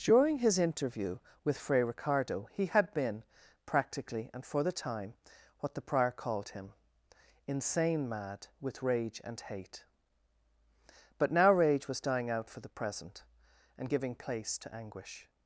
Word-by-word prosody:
During 280 +6 +7
his 225 -6 +5
interview 135 - -1 0.2
with 145 -2 0
Fray 130 -4 +3
Ricardo 125 -2 -1
he 195 - -1
had 190 0 +4
been, 115 -8 -2 0.4
practically 115 0 -1
and 125 +1 -10
for 145 +1 0
the 180 - +1
time, 110 - -6 0.5
what - - -5
the - - -5
prior 125 -2 +3
called 110 -4 -5
him, 100 -1 -12 0.7
insane 150 +1 0
mad 100 -3 -8
with 135 -1 -7
rage 120 -3 -1
and 115 -1 -9
hate. 95 -3 -11 1.3
But - - +3
now 180 +4 +9
rage 155 -7 +5
was 135 -2 -4
dying 125 -3 -1
out 115 0 -3
for - - -14
the - - -13
present, 65 - -8 0.5
and 130 - -7
giving 130 -4 -1
place 115 -5 -4
to - - -13
anguish. 110 -4 -12
125 Hz, 150 wpm, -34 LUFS, 115-150 Hz, 1.3 s, now